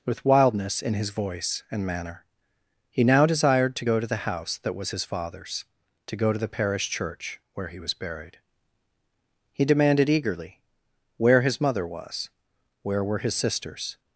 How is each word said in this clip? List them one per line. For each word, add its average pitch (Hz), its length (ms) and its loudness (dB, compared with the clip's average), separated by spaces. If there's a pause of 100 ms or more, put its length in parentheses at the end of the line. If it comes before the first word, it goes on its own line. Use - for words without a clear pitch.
With - 200 -4
wildness 127 560 4
in 113 120 -2
his 101 180 -2
voice 95 580 -6
and 101 160 -2
manner, 87 400 -6 (640)
he - 140 2
now 135 220 8
desired 135 520 2
to 123 80 -8
go 113 160 2
to 113 80 -2
the 113 100 -4
house 85 420 -6
that 98 160 -6
was 95 160 -8
his 95 140 -6
father's, 87 640 -8 (400)
to - 100 -8
go 110 160 2
to 107 80 -2
the 107 80 -2
parish 101 420 -2
church - 520 -8 (120)
where 95 140 -8
he 90 120 -14
was 85 140 -8
buried. 80 460 -10 (1120)
He 139 140 0
demanded 143 440 4
eagerly 98 520 -2 (560)
where 123 240 6
his 127 180 -2
mother 113 280 -2
was? - 420 -12 (580)
where 101 160 0
were 101 160 -2
his 117 160 -2
sisters? - 600 -6 (180)